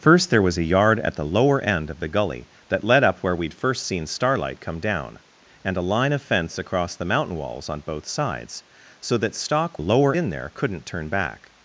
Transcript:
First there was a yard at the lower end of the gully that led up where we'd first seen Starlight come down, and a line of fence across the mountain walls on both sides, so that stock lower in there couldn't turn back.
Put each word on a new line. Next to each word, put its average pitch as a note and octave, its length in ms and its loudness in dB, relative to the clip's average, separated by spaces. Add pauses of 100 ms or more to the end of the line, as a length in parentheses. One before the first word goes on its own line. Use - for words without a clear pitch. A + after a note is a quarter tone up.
First F3+ 300 6
there A2+ 100 6
was F2+ 160 4
a F2 60 0
yard G2 380 4
at - 140 -2
the D#2 80 -4
lower A#2+ 380 2
end D#2+ 300 -2
of D2+ 80 -12
the E2 80 -6
gully D#2 400 -4 (220)
that F#2 140 0
led B2 200 4
up G2 160 2
where F2+ 160 0
we'd E2 180 -4
first B2+ 320 -4
seen E2 220 -4
Starlight E2+ 520 -2
come E2 200 -8
down, D2+ 400 -4 (440)
and F#2 140 -2
a F2+ 40 0
line A2 300 0
of C#3+ 120 -2
fence E2+ 340 -2
across F2+ 380 -2
the - 100 -8
mountain G2+ 300 -2
walls C2+ 340 -8
on D2+ 120 -6
both D2+ 260 -8
sides, D#2+ 560 -8 (360)
so - 200 -2
that A2 160 -2
stock D#3+ 440 -2
lower C3+ 380 2
in E3 160 -2
there C2+ 240 -8
couldn't F#2+ 320 -4
turn D#2 240 -8
back. E2 440 -6 (100)